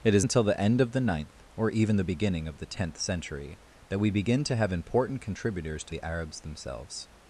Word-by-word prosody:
It 110 -2 +6
is 100 - +7
until 120 0 +5
the 100 -2 +3
end 110 +6 +5
of 125 -3 +3
the 130 - +2
ninth, 80 - -2
or 110 0 +2
even 110 -1 +3
the 95 - +2
beginning 90 -4 -1
of 75 -3 -10
the - - -9
tenth, - - -5
century 75 -5 -4 0.3
that 95 - -1
we 105 +1 +4
begin 120 +8 +2
to 135 - +1
have 105 -4 +2
important 120 +9 0
contributors 90 -6 -5
to 80 - -9
the 80 - -7
Arabs 80 -1 -6
themselves. 60 -5 -10
100 Hz, 220 wpm, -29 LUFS, 80-115 Hz, 0.3 s, is